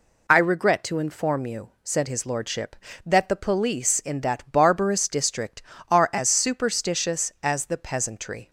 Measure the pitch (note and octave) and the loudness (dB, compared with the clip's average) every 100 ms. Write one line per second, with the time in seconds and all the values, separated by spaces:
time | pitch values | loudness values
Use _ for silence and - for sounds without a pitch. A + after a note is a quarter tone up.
0 | _ _ - D#3+ E3+ F3 G3+ D#3+ - D#3+ | _ _ 4 4 4 2 2 2 -2 -4
1 | D#3 - D#3 C#3+ B2 A2+ G#2+ _ - D#3 | -4 -4 -2 -2 -4 -8 -12 _ -4 -2
2 | C3+ B2 C3+ A#2+ A2+ - G#2+ - - - | -2 -6 -4 -6 -4 -8 -8 -12 -20 -16
3 | E3+ F#3 F#3+ F#3+ - F#3+ A#3 D3 B2+ - | 2 2 2 -4 -2 0 0 -2 -2 -2
4 | - C#3+ C3 B2 - D3 D#3+ F3+ G3 G3+ | -4 -4 -2 -4 0 4 6 6 0 0
5 | - C#3+ - - A2 - - - - F3 | -2 -2 -2 -4 -10 -12 -20 -20 2 4
6 | E3+ - - - B3+ B3+ A#3+ - - F3 | 4 0 0 0 0 0 -2 -2 -2 -2
7 | F3 E3 - _ C#3+ C#3+ - E3+ - C3 | -2 -4 -6 _ -2 -2 -4 -8 -4 -4
8 | A#2 A2 - G#2+ A2+ | -4 -8 -10 -12 -12